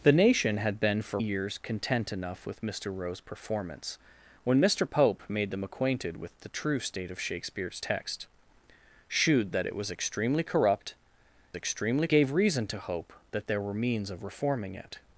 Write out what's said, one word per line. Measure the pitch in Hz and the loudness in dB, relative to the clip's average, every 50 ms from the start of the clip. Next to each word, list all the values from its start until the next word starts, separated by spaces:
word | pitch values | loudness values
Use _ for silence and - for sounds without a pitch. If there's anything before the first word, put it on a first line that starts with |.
| - | 8
The | 143 | 8
nation | 143 165 196 240 247 - - 110 107 | 8 10 8 6 6 4 2 0 0
had | 101 107 110 104 107 | 2 0 -2 0 2
been | 110 104 104 107 107 | 2 2 2 0 -2
for | - - | -2 -2
years | 104 113 107 101 98 95 101 - - | -2 0 0 0 -2 -2 -4 -6 -8
content | - - 113 104 - - 127 120 104 - | -6 -6 -6 -6 -2 -2 -2 -2 -2 -4
enough | 107 95 90 90 92 - - | -6 -6 -6 -6 -8 -8 -8
with | 101 - - | -10 -8 -6
Mister | - 107 95 - - 101 | -6 -6 -6 -6 -6 -6
Rowe's | 95 95 90 90 90 - | -6 -4 -6 -6 -6 -8
performance, | _ - - - - - 110 104 98 85 73 - - - - - - - - - - - - - _ | _ -14 -14 -14 -6 -4 -4 -4 -4 -6 -8 -10 -12 -14 -14 -14 -18 -20 -20 -20 -20 -20 -20 -6 _
when | 123 131 135 | 4 4 6
Mister | 165 208 - - 185 | 6 4 4 2 -2
Pope | - - 151 143 117 95 - - - | 0 4 4 4 4 4 0 -6 -4
made | 101 107 104 98 | -2 -2 -2 -2
them | 95 98 98 | -4 -6 -6
acquainted | 95 - - 131 131 131 - - 87 82 80 | -8 -4 -2 -2 -2 0 -2 -4 -8 -6 -8
with | 80 85 _ _ | -12 -12 _ _
the | - - | -18 -12
true | - - - 151 147 123 | -12 -6 -4 -2 -2 -2
state | - - - 98 92 92 | -4 -6 -6 -6 -8 -6
of | 92 - | -8 -8
Shakespeare's | - - 90 85 - - _ 104 92 90 - - | -6 -6 -6 -6 -8 -8 _ -6 -6 -6 -6 -10
text, | - - 107 98 - - - - - _ _ _ _ _ _ - _ - - _ - - - - _ _ | -4 -2 -2 -2 -2 -8 -10 -10 -14 _ _ _ _ _ _ -20 _ -20 -20 _ -20 -20 -20 -20 _ _
shewed | - - - 170 151 127 104 92 | 0 2 4 6 6 4 4 2
that | 90 95 90 | -2 -2 -2
it | - - | -2 -4
was | 95 104 98 | -6 -6 -6
extremely | 90 - - - - 101 110 120 143 160 160 | -6 -6 -6 -6 -2 -2 0 2 2 0 0
corrupt, | - - 165 123 101 101 - _ - - _ _ _ _ _ _ _ _ _ _ _ - | 0 2 4 4 4 4 2 _ -16 -16 _ _ _ _ _ _ _ _ _ _ _ -12
extremely | 90 - - - - 104 110 123 143 160 160 | -8 -6 -6 -4 -2 0 0 2 2 2 4
gave | 156 151 147 131 | 6 6 6 6
reason | 139 175 208 214 156 131 110 | 4 2 2 4 2 0 -2
to | 98 - 98 | -2 -6 -8
hope | - - 90 85 82 - - - _ _ | -6 -4 -4 -4 -6 -8 -20 -20 _ _
that | - 107 - | -6 -6 -2
there | - 107 104 | -2 -2 -2
were | 101 101 101 | 0 -2 -2
means | 107 117 123 120 110 101 98 | -2 0 0 0 -2 -2 -6
of | 95 87 110 | -8 -8 -8
reforming | 101 - - 147 143 139 123 101 95 95 | -10 -6 -4 -2 -2 0 -2 -4 -6 -8
it. | 92 - - - - _ _ _ | -10 -12 -14 -18 -20 _ _ _